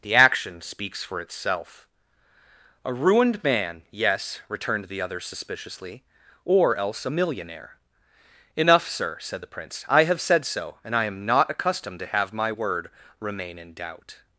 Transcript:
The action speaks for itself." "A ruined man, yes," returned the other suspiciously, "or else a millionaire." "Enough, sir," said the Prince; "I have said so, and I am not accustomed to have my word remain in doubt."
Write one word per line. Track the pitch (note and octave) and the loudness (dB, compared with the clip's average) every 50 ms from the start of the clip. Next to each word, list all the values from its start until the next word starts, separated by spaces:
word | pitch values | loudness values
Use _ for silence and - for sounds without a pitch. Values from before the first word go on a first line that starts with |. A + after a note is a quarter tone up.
The | - G2+ G#2+ | -2 6 8
action | B2 C3 C3 - - - G2+ F2 E2+ - | 8 10 8 8 2 -4 -8 -10 -12 -14
speaks | - - - G#2 G2 - - - | -14 -8 -8 -8 -8 -8 -10 -10
for | - F#2+ F2 | -6 -6 -6
itself." | E2+ - - - - G2+ F#2 F2 - - - - _ _ _ _ _ _ _ _ _ _ _ _ _ _ _ _ _ _ _ _ _ | -6 -8 -12 -4 -2 -2 -2 -2 -4 -12 -18 -20 _ _ _ _ _ _ _ _ _ _ _ _ _ _ _ _ _ _ _ _ _
"A | B2+ | -6
ruined | B2 B2 C#3 F3+ G3+ A#3 B3 A#3+ A3 - - | -4 2 4 6 6 6 4 4 0 0 0
man, | C#3+ B2+ G#2+ F#2+ E2+ E2+ E2+ _ _ | 2 2 2 0 -4 -6 -12 _ _
yes," | - G#2 A2 G#2 G2 G2 - - - - - _ | -4 0 2 2 2 2 -4 -10 -12 -14 -8 _
returned | G#2+ - - - A2 G#2 G2 | -8 -6 -2 -2 -2 -2 -2
the | E2+ G2 F#2+ | -6 -4 -4
other | F#2 F2+ F#2 F2+ | -4 -4 -4 -8
suspiciously, | - - F#2+ - - - F#2+ - - - - - F#2 F2+ G2+ - _ _ _ _ _ - _ _ _ | -8 -10 -12 -12 -10 -10 -10 -10 -10 -14 -14 -12 -12 -14 -14 -14 _ _ _ _ _ -20 _ _ _
"or | - F#3 G3 E3+ B2 A2+ | 4 4 6 6 4 4
else | - G2+ G2+ A2+ - - | 2 0 -2 -2 -4 -6
a | C3+ | -4
millionaire." | D3 E3+ F3+ F3 C3+ G2 E2+ E2+ E2 D#2 - - - _ _ _ _ _ _ _ _ _ _ _ _ _ _ _ _ | -2 0 -2 -2 -2 -6 -8 -12 -12 -14 -16 -18 -20 _ _ _ _ _ _ _ _ _ _ _ _ _ _ _ _
"Enough, | - D#3+ E3+ E3+ E3+ - | 2 6 6 6 6 6
sir," | - - - G2 E2 D#2 - | -2 -4 -4 -4 -4 -4 -8
said | - - - F#2+ | -10 -10 -8 -10
the | - _ | -10 _
Prince; | - F2+ D#2+ D2 - - - - | -12 -14 -12 -12 -14 -14 -2 4
"I | C3 D3+ D#3+ | 4 4 6
have | E3 F3+ D#3+ | 4 0 -4
said | - - F3 D#3+ - | 2 2 2 2 2
so, | - - G2+ E2+ D#2 - _ _ | -4 -6 -6 -8 -8 -14 _ _
and | A2+ A#2 | -4 -2
I | A#2 A2 | 0 0
am | G#2 G2 F#2+ G2+ | -2 -4 -6 -2
not | G#2+ A#2+ C3+ D3+ - | 2 4 4 2 2
accustomed | D3+ - - F3+ - - - G2 F#2 F2 | -2 -2 -2 -2 -4 -2 -8 -10 -10 -10
to | F#2 - - | -8 -2 -2
have | G#2 G2+ F#2+ | -2 -2 -2
my | G#2+ A2 A2 A2 | -2 -4 -4 -4
word | A2 G#2+ A2 G2+ F2+ F2 E2+ - _ - - - _ _ | -2 -4 -2 -2 -2 -4 -6 -10 _ -20 -20 -20 _ _
remain | A2 G#2 G#2 F#2+ F2+ F2 F2 | -8 -8 -6 -6 -10 -10 -12
in | F2 E2+ E2+ E2 | -14 -16 -16 -12
doubt." | E2+ F2 E2 E2 - _ - - - _ _ _ | -12 -12 -12 -12 -14 _ -20 -20 -20 _ _ _